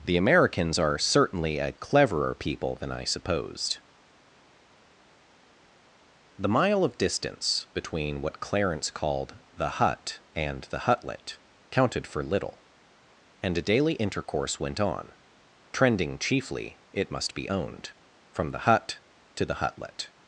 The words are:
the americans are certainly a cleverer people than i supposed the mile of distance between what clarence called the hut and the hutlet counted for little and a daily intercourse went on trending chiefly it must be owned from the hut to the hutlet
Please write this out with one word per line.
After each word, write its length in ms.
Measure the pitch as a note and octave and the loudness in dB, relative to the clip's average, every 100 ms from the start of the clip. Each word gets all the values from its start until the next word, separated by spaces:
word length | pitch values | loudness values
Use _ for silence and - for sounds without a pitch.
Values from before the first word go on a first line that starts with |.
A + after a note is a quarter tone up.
the 140 | - F2 | 2 4
americans 600 | G2 F3 B2+ - E2 D#2+ | 6 6 6 2 0 2
are 180 | D#2 D2 | 2 2
certainly 640 | - C#3+ C3+ F#2 D#2+ D2+ | 2 4 4 2 -2 0
a 140 | C#2 | -4
cleverer 640 | - - C#3+ C#3 D#2+ C2 | -6 2 4 4 2 0
people 400 | B1 D#2+ C2+ C2+ | -2 -4 -2 -4
than 160 | B1+ C#2+ | -4 -6
i 120 | B1+ | -6
supposed 800 | B1+ - - E2 G1+ G1+ - - _ _ _ _ _ - _ _ _ - _ _ _ - _ - _ _ _ _ _ _ _ _ _ - | -6 -6 -2 -2 -4 -8 -6 -8 _ _ _ _ _ -20 _ _ _ -20 _ _ _ -20 _ -20 _ _ _ _ _ _ _ _ _ -4
the 100 | G2 | 2
mile 340 | A#2 F#3+ G#3 | 4 4 2
of 140 | D#3 - | 0 2
distance 720 | F2+ - B1 G1+ - - - | 0 0 -6 -4 -4 -4 -4
between 480 | F2+ - E2 D2 C#2+ | -8 -4 -4 -2 -2
what 160 | D2+ - | -4 -6
clarence 500 | - G2+ G2 D#2 - | -2 2 2 0 -4
called 460 | - D2+ C#2 C2+ - - | -4 -2 -2 -4 -10 -20
the 160 | - D2+ - | -4 -4 2
hut 400 | A2 - - - _ | 0 0 -10 -14 _
and 300 | E2 D2+ C2+ - | -4 -4 -4 -6
the 80 | C#2 | -2
hutlet 580 | A2+ A#2+ C#2 - - - _ _ _ | 2 0 0 -10 -12 -16 _ _ _
counted 380 | - B2+ - - | 2 2 0 -6
for 160 | D#2 | -6
little 400 | C#2 F#2+ - - _ _ _ - - - _ _ | 0 0 -2 -10 _ _ _ -20 -20 -20 _ _
and 120 | G2 E2+ | 0 0
a 80 | D#2 | 2
daily 260 | A2+ D#3 | 4 2
intercourse 680 | - G#2 E2+ - D2+ C#2 - | 0 -2 -2 -4 -4 -2 -4
went 200 | C#2+ D2 | -4 0
on 340 | G2+ G#1 G1+ - _ _ _ _ _ | 0 0 -8 -20 _ _ _ _ _
trending 460 | - C3 G#2+ D2+ C2+ | 2 4 4 -2 -2
chiefly 600 | - C3+ - C2 A1 - _ | -2 -2 -2 -8 -8 -14 _
it 200 | G2+ F#2+ | -4 -4
must 240 | C2+ - | -4 -6
be 120 | D2+ C2 | -6 -2
owned 420 | G2 B1+ G1+ - - - _ _ | -2 -4 -10 -16 -18 -20 _ _
from 200 | - D#2 | -6 -4
the 140 | C2+ | 0
hut 360 | - A2+ - - _ _ _ | 4 4 2 -14 _ _ _
to 100 | - | -6
the 100 | E2+ | -4
hutlet 560 | C#2+ C2 - - - - _ | -2 -4 -4 -14 -12 -16 _